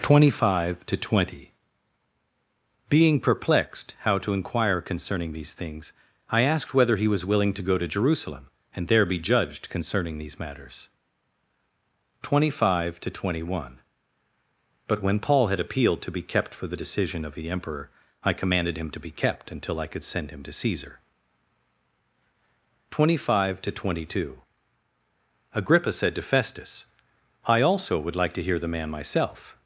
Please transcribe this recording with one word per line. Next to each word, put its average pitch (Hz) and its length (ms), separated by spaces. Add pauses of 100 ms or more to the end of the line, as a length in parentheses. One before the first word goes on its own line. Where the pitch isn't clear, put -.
Twenty 143 500
five 87 360
to 101 100
twenty - 560 (1400)
Being 156 300
perplexed - 800
how 101 180
to 101 160
inquire 98 480
concerning 85 500
these 78 220
things, 78 400 (380)
I 113 100
asked 147 320
whether 120 220
he 104 120
was 101 160
willing 101 300
to 98 80
go 92 160
to 87 100
Jerusalem 101 600 (280)
and 90 120
there 110 180
be 90 140
judged 85 500
concerning 85 480
these 76 220
matters. 71 500 (1300)
Twenty 143 460
five 87 300
to - 120
twenty 85 460
one 64 220 (1080)
But 104 160
when 98 160
Paul 135 280
had 95 120
appealed 92 420
to - 100
be 85 120
kept - 320
for - 100
the 85 120
decision 85 460
of 76 120
the 82 160
emperor, 76 400 (320)
I 95 100
commanded 87 440
him 80 140
to - 80
be 76 120
kept - 400
until 80 280
I 80 60
could 98 180
send 78 280
him 76 120
to 69 80
Caesar." - 480 (1900)
Twenty 151 440
five 98 280
to - 100
twenty 85 460
two 71 240 (1120)
Agrippa 113 380
said 95 240
to 85 80
Festus, - 640 (580)
"I 117 160
also 165 380
would 80 160
like 87 180
to 92 100
hear 87 140
the 82 160
man 80 160
myself." - 680 (100)